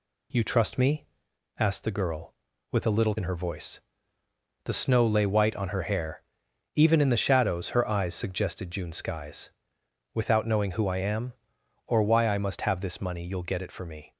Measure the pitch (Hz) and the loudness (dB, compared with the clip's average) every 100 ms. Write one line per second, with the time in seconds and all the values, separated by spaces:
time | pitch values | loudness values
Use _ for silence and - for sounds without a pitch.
0 | _ _ _ 123 - 123 107 - 131 151 | _ _ _ -2 2 2 2 2 0 0
1 | _ _ _ _ _ - 107 - 110 101 | _ _ _ _ _ -2 0 0 -4 -2
2 | 90 78 82 _ _ _ _ 117 113 104 | -4 -4 -10 _ _ _ _ -2 0 2
3 | 110 101 90 87 90 82 - - _ _ | 2 0 -4 -4 -4 -4 -6 -6 _ _
4 | _ _ _ _ _ _ - 104 - 123 | _ _ _ _ _ _ -2 0 2 4
5 | 117 107 104 107 107 92 95 98 85 95 | 4 4 2 2 2 0 -4 -4 -2 -4
6 | 80 - _ _ _ _ _ - 156 156 | -4 -10 _ _ _ _ _ 2 4 4
7 | 139 117 - 131 110 87 - 120 117 104 | 4 2 4 2 2 0 0 0 0 0
8 | 92 - 101 - 98 - 92 90 87 82 | 0 0 -2 -2 -2 -2 -6 -6 -2 -2
9 | - 82 73 - - _ _ _ _ _ | -2 -6 -6 -6 -6 _ _ _ _ _
10 | _ 113 - 110 113 107 101 90 101 92 | _ -4 2 0 2 0 0 0 0 0
11 | 98 110 123 - _ _ _ _ - 113 | -2 -4 -6 -12 _ _ _ _ -2 0
12 | 104 113 113 101 101 - - 92 92 - | 4 4 2 0 0 -2 -2 -2 -2 -2
13 | 95 87 87 92 87 90 90 - 87 78 | -2 -4 -6 -6 -4 -4 -4 -10 -10 -10
14 | - | -14